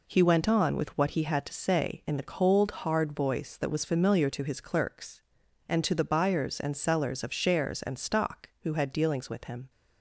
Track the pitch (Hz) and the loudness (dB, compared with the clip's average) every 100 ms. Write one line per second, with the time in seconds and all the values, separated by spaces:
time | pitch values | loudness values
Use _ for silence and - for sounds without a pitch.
0 | _ 190 175 165 185 220 156 139 - - | _ 4 6 6 4 2 2 0 -4 0
1 | 143 165 151 147 - - - 180 - - | 0 0 0 -2 -4 -6 0 2 0 -6
2 | - 143 - - 185 196 208 - 160 160 | -6 -6 -6 0 4 4 2 -2 -2 0
3 | 156 147 135 127 139 - - 151 - 170 | 0 0 -2 -2 -6 -6 -4 -4 0 2
4 | 190 196 143 - 143 131 - 170 120 - | 4 4 2 -2 -6 -6 -2 -2 -2 -6
5 | - - _ _ _ _ - 165 156 160 | -18 -18 _ _ _ _ -2 -2 0 0
6 | 156 156 190 175 131 - 143 143 - 160 | 2 2 2 0 -2 -4 -4 -2 0 0
7 | 135 131 - - 180 175 139 - - 131 | 0 -4 -6 -2 0 2 0 -4 -6 -6
8 | - 220 - - - _ 165 156 139 151 | -2 -2 -2 -6 -20 _ -4 -2 -2 0
9 | 160 139 - 120 - 123 131 _ _ _ | 0 0 -4 -10 -8 -10 -12 _ _ _